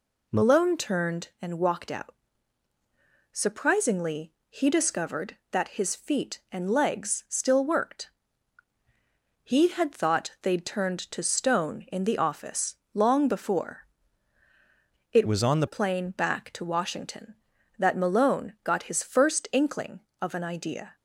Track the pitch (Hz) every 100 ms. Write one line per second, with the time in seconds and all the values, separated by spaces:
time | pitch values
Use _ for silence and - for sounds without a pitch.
0 | _ _ _ 214 220 294 359 339 - 180
1 | 170 170 - _ 175 165 180 175 - 131
2 | - _ _ _ _ _ _ _ _ _
3 | _ _ _ - 208 208 285 403 277 185
4 | 170 151 160 _ _ - 277 320 - 185
5 | 165 151 202 - _ 185 - - 190 -
6 | - 285 - - _ 190 180 254 240 -
7 | 208 - _ - - 262 269 330 - -
8 | - _ _ _ _ _ _ _ _ _
9 | _ _ _ _ _ 254 349 349 302 -
10 | 160 160 - - 190 180 175 - 190 180
11 | - - 175 - 262 226 156 - - 185
12 | 190 - 160 147 - - - - _ 196
13 | 220 277 285 190 - 175 - - - _
14 | _ _ _ _ _ _ _ _ _ _
15 | _ - 107 104 120 156 147 - 196 185
16 | 180 - 170 - - - 175 170 180 -
17 | 156 - - - _ _ _ - 185 185
18 | 185 202 262 170 - - - 170 - -
19 | - 254 302 - - 254 294 - - 185
20 | _ _ 185 180 170 170 165 139 208 _